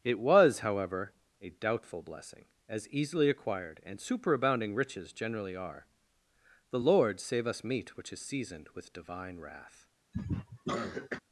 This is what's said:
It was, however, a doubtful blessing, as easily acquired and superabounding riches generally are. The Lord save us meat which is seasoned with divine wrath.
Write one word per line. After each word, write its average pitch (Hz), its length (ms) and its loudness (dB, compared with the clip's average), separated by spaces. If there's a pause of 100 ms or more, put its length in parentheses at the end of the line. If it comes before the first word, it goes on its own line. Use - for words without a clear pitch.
It 117 160 0
was, 147 400 8
however, 98 540 -2 (280)
a 95 80 -12
doubtful 107 520 -4
blessing, - 440 -16 (220)
as 110 220 -6
easily 147 400 2
acquired 92 540 -2
and 98 160 -12
superabounding 131 760 0
riches 104 380 -4
generally 107 420 -4
are. 85 320 -8 (840)
The 127 80 0
Lord 123 420 6
save 120 260 -2
us 113 180 -4
meat 113 320 -4
which - 160 -12
is - 100 -12
seasoned 92 520 -8
with - 200 -16
divine 90 460 -10
wrath. 73 480 -18 (1400)